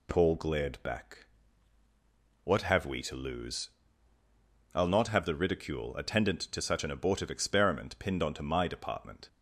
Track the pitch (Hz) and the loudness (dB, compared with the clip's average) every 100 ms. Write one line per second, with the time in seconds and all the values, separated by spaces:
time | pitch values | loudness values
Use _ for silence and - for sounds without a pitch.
0 | - 90 82 82 80 76 71 - - 58 | 2 6 6 4 0 0 -2 -4 -6 -6
1 | - - - _ _ _ _ _ _ _ | -10 -20 -20 _ _ _ _ _ _ _
2 | _ _ _ _ 73 101 - 92 71 64 | _ _ _ _ 2 2 6 2 4 -6
3 | - 67 67 60 60 - - _ _ _ | -6 -6 -6 -6 -8 -8 -10 _ _ _
4 | _ _ _ _ _ _ _ - 90 98 | _ _ _ _ _ _ _ 0 4 4
5 | 110 107 87 76 92 92 - 67 57 - | 4 2 0 -2 -2 -2 -6 -8 -6 -8
6 | 73 107 98 85 - - - 85 78 71 | -2 2 2 0 -6 -6 -2 -2 -2 -2
7 | 92 95 82 69 - 101 101 - - - | 0 0 -2 -6 0 2 2 0 -8 -8
8 | 101 92 78 73 71 85 87 - - 55 | -4 -2 -2 -2 -2 0 0 -4 -8 -8
9 | - - - _ | -10 -20 -20 _